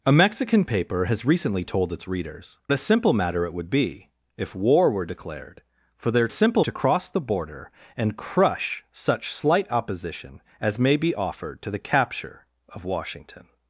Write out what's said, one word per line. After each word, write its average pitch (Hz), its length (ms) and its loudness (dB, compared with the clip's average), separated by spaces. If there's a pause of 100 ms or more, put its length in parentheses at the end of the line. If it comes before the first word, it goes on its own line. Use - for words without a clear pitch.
A 135 80 4
Mexican 208 540 4
paper 92 400 0
has 104 200 -2
recently 120 380 2
told 90 300 0
its - 140 -10
readers 85 500 -6 (140)
a 135 60 2
simple 226 360 2
matter 87 320 0
it 82 80 -8
would 87 160 -6
be, 131 400 -2 (260)
if 101 200 -8
war 139 340 4
were 98 160 -2
declared, 82 560 -12 (340)
for - 140 -2
their 117 200 2
simple 226 360 4
to 123 120 2
cross 151 360 0
the 185 120 -2
border 82 500 -6 (260)
and 107 200 0
crush - 760 0
such - 420 -4
slight - 380 0
opposition 87 720 -6 (180)
as 107 200 -2
may 139 160 4
be 160 180 0
offered 90 480 -6
to 104 80 -6
the 101 80 -6
capture - 680 -2 (220)
of 85 160 -14
Washington. 87 640 -8 (240)